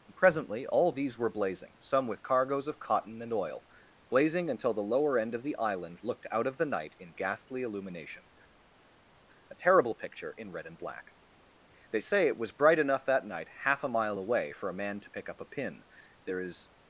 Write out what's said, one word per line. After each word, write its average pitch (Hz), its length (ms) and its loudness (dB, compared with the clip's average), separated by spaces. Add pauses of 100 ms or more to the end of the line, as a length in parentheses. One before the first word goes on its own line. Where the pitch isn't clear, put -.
And - 100 -20
presently 147 520 2
all 165 240 4
these 131 260 -4
were 113 120 0
blazing, 98 500 -2
some 135 280 0
with 107 160 -6
cargoes 131 440 2
of 147 120 -8
cotton 113 420 -2
and 117 120 -4
oil, 87 320 -2 (440)
blazing 156 400 2
until 120 240 0
the 104 100 -2
lower 131 340 2
end 113 180 0
of 117 80 -6
the 147 140 -4
island 90 460 -4
looked - 280 -6
out 113 160 2
of 135 100 -6
the 165 80 0
night 85 340 -4
in 87 140 -16
ghastly 104 480 -4
illumination, 98 640 -8 (1300)
a - 40 -14
terrible 160 400 6
picture - 380 -8
in 107 180 -12
red - 160 -8
and 82 120 -16
black. - 360 -10 (760)
They 110 100 0
say 196 260 4
it 120 120 2
was 113 140 -4
bright 156 260 6
enough 139 260 2
that 131 200 2
night 87 240 -8 (120)
half 139 220 0
a 143 60 -4
mile 110 300 0
away 95 360 0
for - 160 -4
a 90 60 -4
man 101 260 -6
to - 100 -18
pick - 180 -10
up - 120 -12
a - 40 -10
pin. 113 380 -8 (420)
There 92 160 -4
is 90 300 -8 (180)